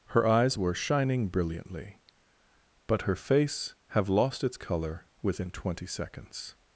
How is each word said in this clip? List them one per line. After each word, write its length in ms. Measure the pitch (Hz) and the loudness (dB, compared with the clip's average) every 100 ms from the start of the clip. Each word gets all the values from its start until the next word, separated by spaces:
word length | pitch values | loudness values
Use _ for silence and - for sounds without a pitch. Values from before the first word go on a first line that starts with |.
Her 200 | - 120 | 4 4
eyes 320 | 110 113 127 | 6 4 4
were 180 | 117 90 | 2 0
shining 560 | 87 - 147 135 127 101 | -2 0 0 2 0 0
brilliantly, 720 | 92 82 85 - 90 101 - _ _ _ _ _ _ _ _ - | 0 0 -4 -8 -12 -12 -18 _ _ _ _ _ _ _ _ -2
but 160 | 107 | 0
her 120 | - | 0
face 600 | 90 - 139 147 - - - _ | -2 2 4 4 -2 -10 -14 _
have 200 | 110 98 | 0 4
lost 340 | 98 131 - | 4 2 0
its 140 | 127 - | -4 -4
color 520 | - 85 80 80 _ _ | -4 -2 -2 -8 _ _
within 280 | 104 90 90 | -2 -2 -6
twenty 360 | - 98 85 87 | -4 -4 -4 -8
seconds. 720 | - 76 - - - - _ _ | -8 -8 -10 -14 -16 -16 _ _